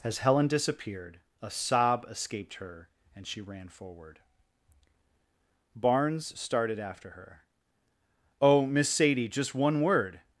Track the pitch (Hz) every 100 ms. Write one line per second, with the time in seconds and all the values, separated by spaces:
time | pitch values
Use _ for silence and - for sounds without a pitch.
0 | 120 104 127 139 147 147 - - - 98
1 | 87 87 _ _ 107 - - 123 120 120
2 | 110 107 - 107 98 - 95 85 90 _
3 | _ 101 92 107 101 98 92 - 95 85
4 | 80 78 _ _ _ _ _ _ _ _
5 | _ _ _ _ _ _ _ 113 120 127
6 | 151 160 156 - - 120 113 107 101 95
7 | 95 90 95 - _ _ _ _ _ _
8 | _ _ _ _ 139 143 135 143 143 -
9 | 151 127 117 135 135 131 143 151 160 180
10 | 95 87 _ _